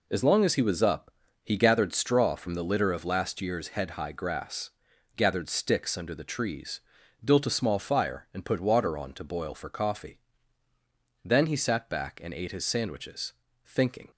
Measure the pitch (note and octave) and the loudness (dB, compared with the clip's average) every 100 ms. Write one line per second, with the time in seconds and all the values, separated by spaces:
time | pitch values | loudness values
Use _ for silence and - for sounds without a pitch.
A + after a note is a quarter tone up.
0 | _ G2 C3 G#3 G3 - A2 F2 G#2+ D#2+ | _ 2 4 6 4 2 2 4 2 2
1 | - _ _ _ - G2+ A2+ A2+ F#2+ - | -6 _ _ _ -4 4 6 6 2 -2
2 | - B2 G#2+ C#2+ F2+ F2 E2+ G2+ G2+ E2+ | 2 4 4 0 -4 -4 -2 2 2 0
3 | F2 F#2 F2+ - F#2 F2 D#2 - F#2 - | 0 -2 -2 -6 -6 -6 -6 -6 -6 -6
4 | D2+ D2+ F2+ D#2 - - - _ _ _ | -8 -4 -4 -4 -6 -10 -12 _ _ _
5 | _ - G#2 F2+ D#2+ - - G#2+ - - | _ 2 2 2 -4 -6 0 0 0 -6
6 | E2+ D#2 D2+ - A2 D2 - - _ _ | -6 -8 -8 -4 -4 -6 -10 -14 _ _
7 | _ _ A2 C#3+ - - A#2+ G2+ - C#3 | _ _ 4 4 4 0 2 0 2 0
8 | D#2+ B1+ _ F#2+ - G2 G2 A#2 F#2+ D2+ | 0 -6 _ -12 -4 0 4 4 2 -4
9 | C#2 - D#2 F2 D#2 - D2+ - G#2 G#2 | -8 -10 -6 -4 -4 -8 -12 -4 -4 -4
10 | - - _ _ _ _ _ _ _ _ | -10 -18 _ _ _ _ _ _ _ _
11 | _ _ F#2 B2+ D#3+ C#3+ - A2+ - D#2+ | _ _ 2 4 4 0 0 -2 -2 -4
12 | C#2+ - E2 D#2 F2+ F#2 - A#2+ G2+ C#2+ | -4 -8 -10 -8 -6 -6 -2 -2 -2 -6
13 | - - - _ _ _ _ - B2+ - | -12 -10 -12 _ _ _ _ 0 0 0
14 | - | -18